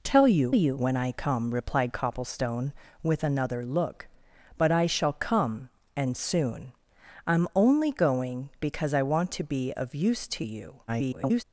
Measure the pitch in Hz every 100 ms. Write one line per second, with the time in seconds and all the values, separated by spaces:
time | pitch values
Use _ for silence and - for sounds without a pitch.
0 | - 269 269 175 123 208 151 135 127 131
1 | 127 - 151 123 117 120 - 143 123 -
2 | 123 123 123 - 123 117 135 - - -
3 | 160 156 151 139 127 120 123 156 156 -
4 | - - _ _ - - 160 165 170 -
5 | 156 - - 226 131 110 135 _ _ -
6 | 135 123 - 175 131 120 135 _ _ _
7 | - - - 170 175 196 226 294 311 262
8 | 160 127 127 127 139 - 147 - 151 139
9 | 135 156 180 - 151 135 127 - 123 143
10 | 202 240 - - 110 107 92 - - 117
11 | 131 127 135 240 -